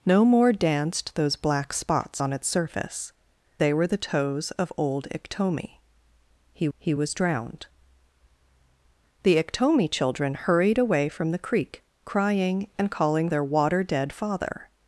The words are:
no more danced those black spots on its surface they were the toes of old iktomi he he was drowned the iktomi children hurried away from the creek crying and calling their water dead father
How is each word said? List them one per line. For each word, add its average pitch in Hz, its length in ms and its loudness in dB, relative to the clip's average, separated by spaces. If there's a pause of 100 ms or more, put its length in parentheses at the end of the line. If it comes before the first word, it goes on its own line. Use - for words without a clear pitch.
no 196 200 6
more 240 260 6
danced 156 600 -2
those 147 220 0
black 143 380 -2
spots - 500 -2
on 139 100 0
its 139 160 -6
surface - 640 -4 (460)
they 151 160 2
were 160 140 2
the 196 120 -2
toes 143 540 -2
of 180 240 -4
old 139 360 -2
iktomi - 680 -4 (720)
he 160 260 -2
he 160 160 -2
was 147 220 -2
drowned 135 520 -4 (1600)
the 180 140 6
iktomi 233 520 2
children 135 460 -2
hurried 190 440 2
away 165 300 2
from 160 220 -4
the 180 80 -4
creek - 440 -4 (200)
crying 196 760 0
and 202 140 -2
calling 160 400 2
their 147 160 0
water 151 380 2
dead 143 300 -2
father - 580 -6 (180)